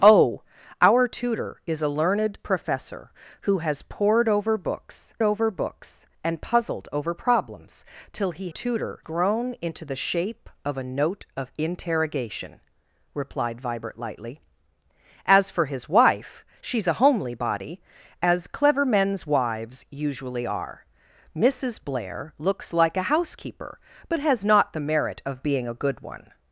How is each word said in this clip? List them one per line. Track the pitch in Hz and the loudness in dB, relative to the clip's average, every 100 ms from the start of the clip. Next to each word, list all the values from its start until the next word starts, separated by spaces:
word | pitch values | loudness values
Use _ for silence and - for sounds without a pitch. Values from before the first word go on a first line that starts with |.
"Oh, | 202 208 131 107 _ - - - | 10 10 6 0 _ -20 -20 4
our | 185 240 247 | 4 6 2
tutor | - 247 202 107 - - | -2 -4 -2 -4 -8 -6
is | 156 | -2
a | 151 | 0
learned | 147 165 202 214 202 | 2 2 2 -2 -4
professor, | - 185 - 135 - 69 - - - - | -4 -2 0 -4 -4 -10 -16 -20 -20 -6
who | - 190 | 0 0
has | 160 147 | 0 -4
pored | - - 208 220 226 | -6 -2 2 2 2
over | 208 202 220 | 0 0 -2
books | 151 101 - - - _ | -2 -6 -8 -12 -12 _
over | 214 208 220 | -2 0 -2
books, | 170 113 - - - - _ | -2 -6 -6 -16 -16 -18 _
and | 170 165 | -6 -4
puzzled | - 240 226 110 - | 0 0 2 -6 -4
over | 147 151 | -4 -4
problems, | 170 - 233 127 98 - - - - - | -4 2 2 0 -16 -14 -18 -16 -20 -14
till | - 190 | -4 -4
he | 170 185 | -4 -8
tutor | - 240 233 110 - | -6 -4 -2 -4 -8
grown | - 165 185 220 254 | -6 0 0 0 -4
into | - 170 160 | -4 -6 -6
the | 143 135 | -6 -4
shape | - 170 190 233 - - | -2 -2 -2 -6 -18 -8
of | 143 131 | -6 -4
a | |
note | 127 131 151 202 - - | -4 0 0 -2 -10 -10
of | 127 - | -8 -4
interrogation," | 160 175 175 160 156 143 117 - 78 76 _ _ _ _ _ 147 | -4 -4 -2 -2 0 -2 -4 -6 -10 -14 _ _ _ _ _ -8
replied | 135 143 120 117 | -6 -4 -4 -4
Vibert | 127 120 110 - | -6 -6 -8 -8
lightly. | 117 - 113 147 _ _ _ _ _ _ _ - - | -10 -8 -12 -12 _ _ _ _ _ _ _ -10 6
"As | 196 196 | 6 6
for | - 139 | -2 -2
his | 131 - | -2 2
wife, | 185 247 104 - - _ _ | 4 4 2 -10 -20 _ _
she's | - 240 175 | -2 0 0
a | 151 | 4
homely | 277 240 131 | 4 4 -2
body, | 120 120 104 101 180 _ - - _ | -4 -2 -2 -6 -12 _ -20 -20 _
as | 180 180 - | 0 2 0
clever | - 285 269 277 | 2 2 4 2
men's | 208 196 196 156 | 2 2 -2 0
wives | 143 120 110 113 131 - | 2 2 -4 -4 -8 -8
usually | 139 147 135 131 123 117 | -4 -4 -4 -4 -4 -2
are; | 101 71 - _ _ _ _ _ | -4 -6 -12 _ _ _ _ _
Missus | 156 214 175 254 220 | 2 2 2 -2 -4
Blair | - 131 92 87 151 - | -4 -6 -6 -8 -10 -4
looks | 160 202 - | -2 -2 -2
like | 170 165 185 | 2 2 2
a | 185 | 0
housekeeper, | 311 339 - 120 - - - _ - - | 0 0 -4 -6 -10 -16 -16 _ -20 -4
but | 330 | 0
has | 294 240 | 2 2
not | 202 214 - | 4 4 4
the | 156 | -4
merit | 147 156 117 - - | 0 0 0 -4 -8
of | 127 | -4
being | 147 135 120 | -2 0 -2
a | |
good | 117 139 127 | -2 -2 -2
one." | 82 53 - _ _ | -12 -14 -18 _ _